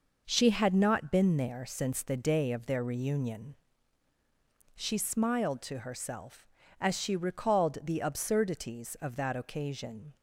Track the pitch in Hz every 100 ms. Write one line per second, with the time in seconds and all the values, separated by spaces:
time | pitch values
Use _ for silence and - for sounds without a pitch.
0 | _ _ - - 240 202 208 185 208 220
1 | 151 190 190 156 123 123 131 - 131 131
2 | - 127 147 156 135 120 117 127 123 123
3 | 135 143 123 110 123 - _ _ _ _
4 | _ _ _ _ _ _ _ - - 208
5 | - 226 226 240 190 131 - 131 117 123
6 | - 113 104 - _ _ - - 185 180
7 | - 185 180 - 226 208 160 143 151 160
8 | 147 - - 214 208 160 - 117 117 -
9 | 147 123 135 123 - 156 143 135 120 113
10 | 147 -